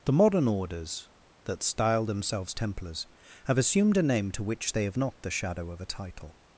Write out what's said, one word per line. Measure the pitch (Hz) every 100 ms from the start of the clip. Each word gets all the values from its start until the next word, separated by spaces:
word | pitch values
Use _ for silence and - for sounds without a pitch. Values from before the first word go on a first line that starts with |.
The | -
modern | 143 214 190 127
Orders | 101 90 85 80 - - _ _ _
that | - 92
style | - - 110 113
themselves | 110 101 101 104 92
Templars | - 110 95 87 80 - - - -
have | - 127
assumed | 123 196 208 196
a |
name | 156 117 98
to | 92
which | 104 113 -
they | 113
have | 101 110
not | 131 -
the | 95
shadow | - 95 87 85
of | 85
a | 92
title. | - 95 - 78 - _